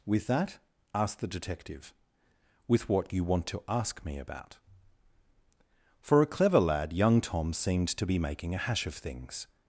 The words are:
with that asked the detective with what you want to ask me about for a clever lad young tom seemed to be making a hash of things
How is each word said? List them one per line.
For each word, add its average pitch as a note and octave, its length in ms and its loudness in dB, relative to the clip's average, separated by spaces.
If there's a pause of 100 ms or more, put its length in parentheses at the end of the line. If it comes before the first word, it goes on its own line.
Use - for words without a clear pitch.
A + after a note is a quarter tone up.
with G#2 220 2
that D3+ 320 -2 (340)
asked G#2 260 -2
the A2 80 -4
detective F2 640 -10 (720)
with A#2 220 2
what F#2+ 240 0
you F#2 100 0
want F2 240 2
to - 200 -8
ask A2+ 380 -4
me D2 120 -6
about - 420 -14 (1400)
for D3 200 6
a D3+ 40 6
clever F3+ 340 4
lad D#2 340 0
young A2+ 280 6
tom E2 320 -2
seemed F2+ 360 0
to - 160 -4
be F#2 120 0
making E2 380 -4
a - 20 -4
hash G#2+ 300 -4
of E2 80 -8
things B1+ 540 -12 (200)